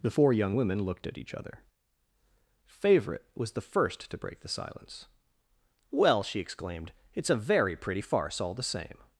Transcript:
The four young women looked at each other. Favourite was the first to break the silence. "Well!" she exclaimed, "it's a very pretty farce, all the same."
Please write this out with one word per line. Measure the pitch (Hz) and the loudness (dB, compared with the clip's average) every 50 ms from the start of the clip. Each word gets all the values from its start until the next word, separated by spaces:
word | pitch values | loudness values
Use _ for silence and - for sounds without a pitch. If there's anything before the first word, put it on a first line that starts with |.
The | - 113 | 0 2
four | - - 147 139 | 4 6 6 6
young | 123 107 104 95 104 | 6 4 2 2 2
women | 131 123 98 95 104 98 | 0 0 0 0 0 -2
looked | 92 90 - - | -2 -4 -4 -8
at | - - | -10 -10
each | 71 64 - - | -10 -12 -10 -12
other. | - - - - - _ _ _ _ _ _ _ _ _ _ _ _ _ _ _ _ _ _ _ _ _ | -12 -12 -12 -16 -18 _ _ _ _ _ _ _ _ _ _ _ _ _ _ _ _ _ _ _ _ _
Favourite | _ - - - 202 196 160 101 90 73 - _ _ _ | _ -12 0 6 6 6 6 6 0 -8 -8 _ _ _
was | - 120 107 - | -6 -6 -4 -4
the | 110 | -8
first | - - - 202 139 92 - - - - | -8 -2 0 2 2 2 -2 -8 -12 -12
to | - | -10
break | - - - - _ | -10 -10 -12 -12 _
the | - 98 | -10 -10
silence. | - - - - - - - - - - - _ _ _ _ _ _ _ _ _ _ _ _ _ _ _ _ _ | -8 -8 -8 -10 -12 -16 -18 -16 -18 -18 -18 _ _ _ _ _ _ _ _ _ _ _ _ _ _ _ _ _
"Well!" | - 277 208 170 123 104 | 2 4 6 6 6 4
she | 98 - - 104 | 2 -2 -4 -6
exclaimed, | 87 - - - - 90 87 85 82 82 - _ _ _ _ | -6 -6 -8 -8 -8 -8 -6 -8 -10 -12 -14 _ _ _ _
"it's | - 156 - | -6 0 0
a | 156 113 107 | 0 0 2
very | 143 214 180 110 95 85 | 2 2 4 4 2 -2
pretty | - - - 92 98 | -4 -6 -4 -4 -4
farce, | - - - 107 73 73 - - | -2 0 -2 -2 0 -2 -4 -6
all | 98 87 95 | -6 -6 -4
the | 117 127 - | -6 -6 -6
same." | - 87 82 - - - - _ _ | -6 -8 -8 -10 -16 -20 -20 _ _